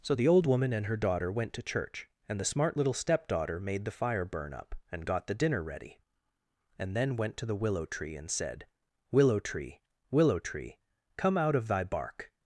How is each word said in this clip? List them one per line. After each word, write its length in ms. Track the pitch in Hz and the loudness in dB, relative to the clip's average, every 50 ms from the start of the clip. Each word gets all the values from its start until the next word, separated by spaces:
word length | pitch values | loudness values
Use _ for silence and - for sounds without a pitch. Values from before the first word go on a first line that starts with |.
So 140 | - - 143 | 0 0 0
the 120 | 120 120 | 4 6
old 200 | 156 175 185 170 | 6 6 6 6
woman 280 | 135 127 127 135 127 120 | 6 4 4 4 2 0
and 140 | 107 104 | -2 0
her 100 | 101 113 | -2 -2
daughter 340 | 107 107 98 90 87 90 87 | 0 2 0 2 0 0 -2
went 220 | 98 117 113 - - | -2 -2 -4 -4 -6
to 80 | - - | -10 -10
church, 440 | - - 101 76 - - - - _ _ _ _ | -4 -4 -4 -4 -4 -10 -16 -16 _ _ _ _
and 120 | - 110 101 | -6 -4 -2
the 60 | 98 | -2
smart 340 | - - 147 151 165 - | -2 0 0 0 0 2
little 160 | 147 139 135 | 2 0 0
stepdaughter 640 | 123 - - - 165 151 - - 98 82 78 80 82 87 | 0 0 0 0 0 0 2 -2 0 0 0 -2 -4 -4
made 260 | 98 98 98 98 104 | -4 -4 -4 -2 -4
the 60 | 110 | -6
fire 340 | - - 123 120 117 101 90 | -4 -2 -2 -2 0 -2 -2
burn 280 | 90 - 80 73 73 | -2 -4 -6 -6 -6
up, 220 | 67 - - _ - - _ _ | -10 -12 -10 _ -10 -10 _ _
and 140 | - 82 80 | -10 -8 -4
got 200 | - 92 90 - | -2 -2 -2 -2
the 80 | - 101 | -4 -2
dinner 280 | 110 147 160 147 95 | 0 2 2 2 0
ready, 360 | 80 80 71 - 58 60 - _ _ _ _ _ _ _ _ _ _ _ _ _ _ _ _ - | -2 -6 -8 -10 -12 -16 -18 _ _ _ _ _ _ _ _ _ _ _ _ _ _ _ _ -6
and 160 | - 92 95 | -6 -2 0
then 220 | 113 131 135 131 | 0 0 0 0
went 200 | 113 110 107 - - | 0 -2 -2 -4 -6
to 80 | 123 | -4
the 80 | 113 107 | -2 -2
willow 300 | 98 110 110 98 87 80 | 0 0 0 0 0 -2
tree 320 | - - - - 78 78 | -4 -6 -6 -6 -6 -8
and 140 | 71 76 85 | -8 -6 -6
said," 360 | - - 87 67 62 71 - _ _ _ _ _ _ _ _ _ | -4 -4 -4 -4 -6 -10 -14 _ _ _ _ _ _ _ _ _
Willow 280 | - 135 139 131 110 101 | 6 6 6 6 4 2
tree, 420 | - - - 80 69 64 - _ _ _ _ _ _ _ | 0 -2 -6 -6 -8 -10 -14 _ _ _ _ _ _ _
willow 280 | - 143 165 147 98 85 | 4 4 6 6 4 2
tree, 400 | - - - 76 62 57 - _ _ _ _ _ _ _ _ | -4 -6 -8 -8 -10 -10 -14 _ _ _ _ _ _ _ _
come 200 | - - 190 190 | -2 0 2 2
out 180 | 180 156 156 147 | 2 2 2 2
of 120 | 127 113 | 2 2
thy 160 | 110 104 92 | 2 0 0
bark 480 | 92 92 - 80 64 - - - - - _ _ _ | 0 -2 -2 -4 -4 -6 -10 -14 -16 -16 _ _ _